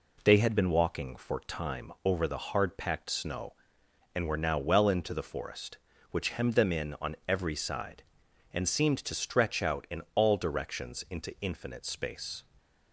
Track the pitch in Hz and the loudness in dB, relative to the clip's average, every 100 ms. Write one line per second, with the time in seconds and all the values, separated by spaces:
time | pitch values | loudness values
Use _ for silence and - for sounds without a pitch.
0 | _ _ - 104 113 104 92 82 85 - | _ _ 8 8 8 2 2 4 2 0
1 | 67 - - 64 - - 80 64 58 - | -8 -10 -6 -6 -6 -6 -6 -6 -10 -2
2 | 95 87 80 67 - 101 98 - - 78 | 0 2 0 -2 -2 0 0 0 -4 -4
3 | - - 78 69 57 _ _ _ _ _ | -4 -6 -6 -6 -10 _ _ _ _ _
4 | _ 90 80 78 80 76 71 95 104 92 | _ -4 -2 0 0 0 4 4 4 2
5 | - 78 - 69 - - - - _ _ | -2 -8 -6 -8 -8 -10 -14 -16 _ _
6 | _ 85 - - 120 117 101 82 76 69 | _ -4 -4 -2 2 4 4 2 -2 -6
7 | 76 78 - 92 87 76 - 65 101 - | -6 -6 -2 -2 0 -4 -4 -6 -8 -14
8 | _ _ _ _ _ - 90 - 151 135 | _ _ _ _ _ -2 0 2 2 2
9 | - - - 127 113 - 87 71 - 82 | -2 -6 -2 0 0 0 -2 -2 -6 -10
10 | - - 110 104 85 71 71 - 62 62 | -2 2 4 4 0 -2 -6 -8 -8 -10
11 | - 87 - - 95 82 67 62 - - | -8 -8 -8 -6 -6 -6 -8 -10 -10 -6
12 | 64 - - - _ _ _ _ _ | -6 -6 -12 -12 _ _ _ _ _